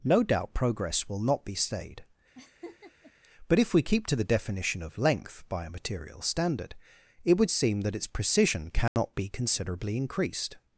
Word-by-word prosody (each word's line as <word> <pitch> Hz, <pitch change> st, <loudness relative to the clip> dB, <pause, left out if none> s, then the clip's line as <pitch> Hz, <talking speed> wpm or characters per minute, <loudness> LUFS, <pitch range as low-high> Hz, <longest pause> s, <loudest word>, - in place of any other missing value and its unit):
No 240 Hz, -, +6 dB
doubt 215 Hz, -, 0 dB
progress 120 Hz, -4 st, 0 dB
will 100 Hz, -1 st, -6 dB
not 135 Hz, +6 st, +1 dB
be 100 Hz, -, -8 dB
stayed; -, -, -3 dB, 1.4 s
but -, -, +6 dB
if 235 Hz, -, +3 dB
we 170 Hz, -, +7 dB
keep 220 Hz, +5 st, 0 dB
to 145 Hz, -, +2 dB
the 110 Hz, -, 0 dB
definition 100 Hz, -5 st, -1 dB
of 80 Hz, 0 st, -12 dB
length -, -, 0 dB
by 85 Hz, -3 st, -5 dB
a -, -, -12 dB
material 90 Hz, +2 st, -9 dB
standard, 165 Hz, -5 st, -1 dB, 0.5 s
it 175 Hz, +1 st, +6 dB
would 220 Hz, -4 st, +4 dB
seem 105 Hz, -6 st, +2 dB
that 105 Hz, +1 st, -2 dB
its -, -, -4 dB
precision 105 Hz, -, +2 dB
cannot 115 Hz, +3 st, -1 dB
be 100 Hz, -1 st, -3 dB
considerably 105 Hz, -3 st, -2 dB
increased. 130 Hz, +1 st, -3 dB
110 Hz, 165 wpm, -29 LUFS, 95-150 Hz, 1.4 s, we